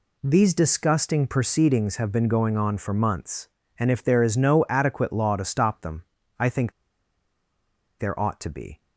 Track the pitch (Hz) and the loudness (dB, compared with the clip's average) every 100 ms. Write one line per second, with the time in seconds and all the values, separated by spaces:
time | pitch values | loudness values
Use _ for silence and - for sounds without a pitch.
0 | _ _ 139 170 208 170 160 - 160 156 | _ _ 2 4 4 4 0 2 0 0
1 | - 151 135 139 117 - 160 123 104 - | 0 0 0 0 0 2 4 4 0 -4
2 | 110 113 117 113 110 107 104 104 - 101 | -2 0 2 2 2 0 0 -2 -2 0
3 | 110 87 - - - _ _ - 120 120 | 0 -2 -6 -12 -12 _ _ -4 -2 0
4 | - 120 117 110 135 156 - 131 139 - | 2 2 2 2 2 2 2 0 0 -2
5 | 127 107 107 98 95 - 113 - 82 80 | -4 0 -2 -2 -4 0 -2 -2 -10 -10
6 | _ _ _ _ 123 - 117 _ _ _ | _ _ _ _ -4 -2 -6 _ _ _
7 | _ _ _ _ _ _ _ _ _ _ | _ _ _ _ _ _ _ _ _ _
8 | 104 - 104 - - 69 50 - _ | -6 -2 -4 -4 -10 -10 -14 -18 _